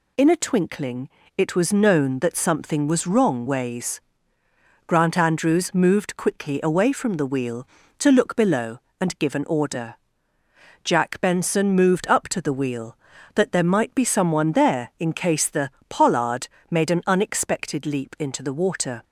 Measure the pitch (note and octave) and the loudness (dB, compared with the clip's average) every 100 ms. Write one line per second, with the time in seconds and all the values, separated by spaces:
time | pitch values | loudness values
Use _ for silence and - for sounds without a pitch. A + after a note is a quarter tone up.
0 | _ - C#4+ F4 - G#3+ D#3+ - C3+ B2 | _ 2 4 4 0 -2 -2 -6 -8 -6
1 | C#3 _ _ - F#3+ F3+ E3+ G3+ G#3 E3+ | -12 _ _ -2 0 0 2 4 6 4
2 | C3+ C3 - - - D#3+ - D3+ D3 E3 | 2 0 -2 0 -2 -2 -2 -2 0 -2
3 | F3 A3 B3+ B2 A#2+ C3+ B2 A#2+ - - | 0 2 2 0 -4 -4 -4 -8 -10 -12
4 | _ _ _ _ _ _ _ _ - E3+ | _ _ _ _ _ _ _ _ 0 2
5 | E3 F3+ E3 D#3+ E3 E3 F#3 F3+ F3+ G3+ | 4 2 2 2 0 0 0 2 4 2
6 | - - G#3 - - C#3 D#3+ E3 A#3 C#4 | -2 -4 -4 -4 -8 -4 0 2 0 0
7 | B3 E3+ C3+ C3+ A#2+ A#2 - _ _ _ | -4 -2 -2 -2 -4 -8 -12 _ _ _
8 | - B3+ A#3 - G#3+ C3+ A#2 A2+ _ _ | 4 4 4 0 2 0 -2 -10 _ _
9 | F#3 - D3 C#3+ - D3+ D3 B2+ A2+ - | -6 -2 -2 -2 -2 -2 -2 -4 -10 -16
10 | _ _ _ _ _ _ - _ - E3+ | _ _ _ _ _ _ -20 _ 0 0
11 | - - F#3+ F3+ F3 G#3 G3 F#3 F#3 F3+ | 0 -2 -2 0 0 0 2 4 4 2
12 | - A#3+ - - D3+ C3+ C3+ A#2+ A2+ _ | 2 0 0 -6 -4 -4 -4 -6 -12 _
13 | _ - - - G#3 F3+ F3 G3 A3+ - | _ -20 -6 -2 0 2 2 0 0 -2
14 | A#3+ - F3+ D#3 D#3 E3 C#4+ C3 A#2+ _ | 0 0 0 0 0 2 2 0 -6 _
15 | E3 - F#3 D#3 - D#3+ C#3 _ _ - | -6 -2 -2 -2 -2 -2 -4 _ _ 2
16 | D4+ C#3 A#2+ B2 - _ _ E3 D#3+ F3 | 2 4 0 -4 -8 _ _ -2 0 0
17 | - F#3 G#3+ - - - - D3+ D3+ C#3+ | 0 0 0 -4 -4 -6 -4 -8 -4 -6
18 | C3+ - D3 - C#3 C3+ F#3 E3 C#3 A#2 | -8 -8 -8 -6 -8 -2 -4 -2 -8 -8
19 | _ | _